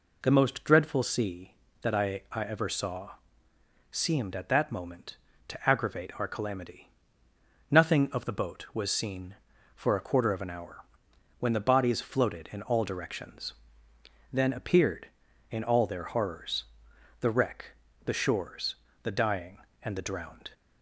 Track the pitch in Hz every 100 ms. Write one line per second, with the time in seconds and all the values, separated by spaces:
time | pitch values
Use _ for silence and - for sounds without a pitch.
0 | _ _ 135 135 135 - - 156 151 139
1 | 120 - 104 87 92 _ _ _ 117 104
2 | 101 98 - 117 104 107 104 - 95 92
3 | 101 - _ _ _ _ _ _ _ -
4 | - 156 101 92 - 135 151 104 87 87
5 | - - _ _ - - - 131 110 90
6 | 92 - 101 - 104 98 90 - - _
7 | _ _ _ _ _ _ _ 151 160 151
8 | 139 123 - 104 92 - - 113 101 -
9 | 110 92 92 101 _ _ _ - - 101
10 | - 135 113 95 95 87 87 - - _
11 | _ _ _ _ 123 113 113 131 123 110
12 | - 131 117 85 - 101 - 117 98 92
13 | 85 - - - - - - - - _
14 | - _ _ 131 131 120 - 180 131 80
15 | - _ _ _ _ 113 110 120 104 92
16 | 85 117 101 - - - - - - -
17 | - - 120 113 104 - - - _ _
18 | - 120 - 107 82 - - - _ _
19 | 117 101 110 98 87 98 - _ 120 95
20 | - 92 78 - - - _ _